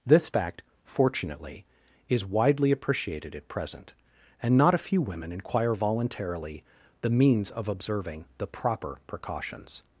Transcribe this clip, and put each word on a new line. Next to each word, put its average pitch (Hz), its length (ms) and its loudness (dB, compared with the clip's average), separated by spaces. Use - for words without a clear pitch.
This 151 240 8
fact 87 340 -2
fortunately 76 800 -2
is 113 160 0
widely 135 460 4
appreciated 90 640 -4
at 71 120 -12
present, - 460 -8
and 123 160 4
not 151 160 6
a 175 60 0
few 190 220 0
women 85 300 -6
inquire 117 420 -2
voluntarily 95 880 -4
the 120 80 -2
means 120 400 4
of 101 180 -6
observing 92 580 -4
the 104 100 -4
proper 78 600 -4
precautions. - 760 -10